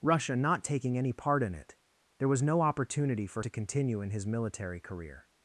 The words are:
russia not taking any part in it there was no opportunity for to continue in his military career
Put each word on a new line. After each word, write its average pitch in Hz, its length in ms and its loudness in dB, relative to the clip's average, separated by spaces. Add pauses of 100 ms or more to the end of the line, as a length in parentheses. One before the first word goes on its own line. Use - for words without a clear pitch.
russia 143 320 2
not 143 280 2
taking 127 340 -2
any 127 160 0
part 143 300 2
in 98 100 -2
it - 220 -12 (420)
there 135 100 2
was 135 140 4
no 151 200 4
opportunity 139 680 0
for 110 160 -4
to 107 80 -4
continue 113 540 -2
in 101 80 -4
his 101 160 -4
military 107 520 -4
career 80 520 -12 (140)